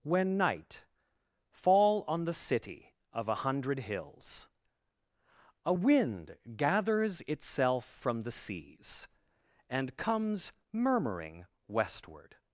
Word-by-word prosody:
When 185 +4 +2
night 105 - 0 0.7
fall 205 +2 +6
on 165 +2 -1
the 170 0 -2
City 165 - -4 0.2
of 115 -1 -4
a 110 - +2
Hundred 135 +1 -1
Hills, 105 -4 -9 1.1
a 180 - +3
wind 180 - +3 0.2
gathers 210 - +2
itself 130 -4 0
from 120 -2 -4
the 120 +1 -7
seas 85 -11 -8 0.6
and 130 0 -3
comes 220 -3 -1 0.2
murmuring 105 - 0 0.2
westward. - - -4
145 Hz, 100 wpm, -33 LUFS, -, 1.1 s, fall